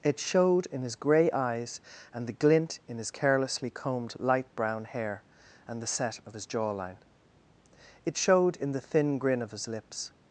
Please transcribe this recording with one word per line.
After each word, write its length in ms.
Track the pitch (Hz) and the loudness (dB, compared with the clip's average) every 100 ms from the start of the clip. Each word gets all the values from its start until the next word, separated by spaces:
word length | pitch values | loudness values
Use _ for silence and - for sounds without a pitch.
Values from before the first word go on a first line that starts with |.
It 160 | 151 143 | 0 0
showed 460 | - 185 185 180 180 | 0 4 6 4 0
in 140 | 135 | -6
his 140 | 127 | -6
grey 340 | 117 143 156 165 | -2 4 6 6
eyes 480 | 135 123 117 117 - - - - | 2 0 -2 -6 -12 -18 -20 -12
and 140 | 120 120 | -8 -8
the 60 | |
glint 460 | - 147 160 160 - - | 2 6 6 2 -10 -10
in 100 | 117 | -10
his 140 | 110 | -10
carelessly 600 | - 139 135 131 - 123 | -2 2 2 0 -4 -6
combed 440 | - 143 127 117 - | -6 -6 -4 -6 -4
light 360 | 123 131 127 | 0 0 0
brown 300 | - 110 110 | -4 -2 -4
hair 400 | 110 123 110 101 _ _ - - - | -8 -6 -6 -8 _ _ -20 -20 -12
and 160 | 117 | -10
the 40 | 113 | -8
set 320 | - 120 - | -4 -4 -6
of 100 | - | -16
his 140 | 107 - | -16 -6
jawline. 520 | 117 107 101 92 95 _ _ _ _ _ _ _ _ - - | -4 -2 -4 -8 -12 _ _ _ _ _ _ _ _ -20 -10
It 120 | - - | -8 -2
showed 400 | - 185 180 - | 4 4 4 0
in 160 | 143 | -4
the 80 | 135 | -4
thin 380 | - 160 147 139 | 0 0 2 0
grin 220 | 131 123 | 0 0
of 100 | 110 | -4
his 160 | 104 - | -8 -8
lips. 460 | 110 _ - - _ _ | -10 _ -14 -14 _ _